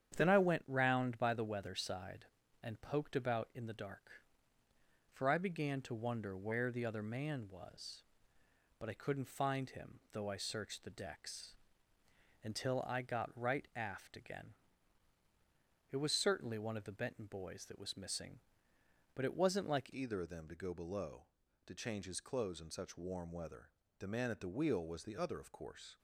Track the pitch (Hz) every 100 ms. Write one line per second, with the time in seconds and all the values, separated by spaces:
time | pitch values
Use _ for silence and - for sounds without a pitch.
0 | _ - 156 196 180 160 - 131 127 127
1 | 127 117 117 117 107 101 95 92 - 92
2 | 95 95 - _ _ _ 120 110 - 147
3 | 147 139 123 113 110 127 113 107 101 98
4 | - - _ _ _ _ _ _ _ _
5 | _ - 135 160 196 160 147 139 - 117
6 | 120 117 104 95 104 117 123 123 117 107
7 | 107 120 151 139 104 90 78 - - -
8 | _ _ _ _ _ _ _ _ 110 101
9 | - 139 131 - 139 135 131 - - -
10 | _ 107 101 98 - 110 101 - 107 87
11 | 90 76 - - - - - _ _ _
12 | _ - - _ 110 104 131 127 - 123
13 | 127 120 - - 120 139 - 120 110 92
14 | - - - - - - _ _ _ _
15 | _ _ _ _ _ _ _ _ _ 135
16 | 147 - 208 196 120 110 110 110 104 98
17 | 123 - 104 101 87 95 - - 98 -
18 | 92 - 92 95 _ _ _ _ _ _
19 | _ - 131 - 185 190 - 143 - 127
20 | 131 101 82 85 80 85 92 85 85 101
21 | 80 60 - _ _ _ - 92 123 104
22 | 95 85 - 131 104 82 80 - 92 -
23 | 90 90 85 85 80 64 - _ _ _
24 | 98 113 123 107 92 104 160 101 80 82
25 | - 107 170 85 - - 64 - - -